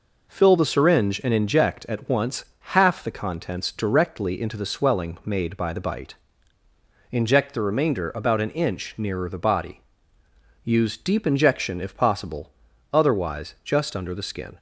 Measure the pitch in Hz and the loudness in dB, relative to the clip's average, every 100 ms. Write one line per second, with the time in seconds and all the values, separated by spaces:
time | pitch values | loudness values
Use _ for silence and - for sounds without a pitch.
0 | _ _ _ - 196 180 156 143 160 156 | _ _ _ 4 6 8 4 4 4 4
1 | 101 95 127 113 104 156 101 - - 110 | 2 0 0 0 2 2 2 -2 -8 -8
2 | - 120 120 - - _ - 185 190 - | -2 0 0 -4 -14 _ 0 4 4 2
3 | 117 - 98 82 - 90 - - 107 131 | -8 -6 -6 -6 -6 -6 -6 -4 2 2
4 | 175 - 95 92 113 104 101 - 139 104 | 2 -2 -4 -4 -6 -6 -8 -2 0 0
5 | 85 85 - 101 85 90 87 87 87 64 | -4 -8 -4 -2 -2 -4 -6 -4 -6 -8
6 | 65 - _ _ _ _ _ _ _ _ | -12 -20 _ _ _ _ _ _ _ _
7 | _ 123 113 139 139 120 101 113 160 107 | _ -4 2 2 2 -4 -2 0 -2 -2
8 | 82 - 120 110 110 160 170 143 - - | -4 -2 0 0 -2 -2 -2 -2 -10 -6
9 | 104 92 90 90 110 92 80 - _ _ | -4 -4 -4 -2 0 0 -4 -16 _ _
10 | _ _ _ _ _ _ - 117 110 - | _ _ _ _ _ _ 0 2 2 -2
11 | - 214 170 139 147 - - 87 90 - | -2 0 0 4 4 2 -6 -6 -8 0
12 | 117 101 90 76 76 _ _ _ _ 151 | 0 0 -6 -10 -10 _ _ _ _ 2
13 | 151 104 82 73 - - - 147 147 98 | 2 0 -2 -6 -12 -16 -2 -2 -2 -6
14 | 90 90 - - 67 - | -6 -8 -8 -10 -12 -14